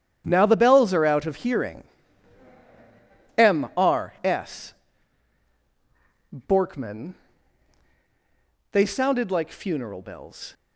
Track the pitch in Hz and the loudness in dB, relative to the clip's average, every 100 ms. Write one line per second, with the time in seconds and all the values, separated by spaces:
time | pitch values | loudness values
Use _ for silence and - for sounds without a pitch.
0 | _ _ - 175 202 196 240 269 220 180 | _ _ -2 2 4 4 6 6 4 2
1 | 151 151 156 - 240 233 104 - - _ | 2 0 -2 -8 -4 -4 -4 -10 -20 _
2 | _ _ _ _ - - _ - - _ | _ _ _ _ -20 -20 _ -20 -20 _
3 | _ _ _ - 220 165 127 - 185 135 | _ _ _ 4 4 4 -2 0 2 2
4 | 95 - 190 147 - - - _ _ _ | -4 -6 -4 -4 -6 -18 -20 _ _ _
5 | _ _ _ _ _ _ _ _ _ _ | _ _ _ _ _ _ _ _ _ _
6 | _ _ _ 139 - 190 185 - 110 107 | _ _ _ -20 0 0 0 -6 -10 -10
7 | 156 - _ _ _ _ _ _ _ _ | -12 -16 _ _ _ _ _ _ _ _
8 | _ _ _ _ _ _ _ 202 202 - | _ _ _ _ _ _ _ 0 0 0
9 | 262 254 208 180 160 - 202 151 117 95 | 0 0 -2 -2 -4 -8 -6 -4 -6 -10
10 | 101 82 76 - - - _ | -12 -16 -16 -18 -20 -20 _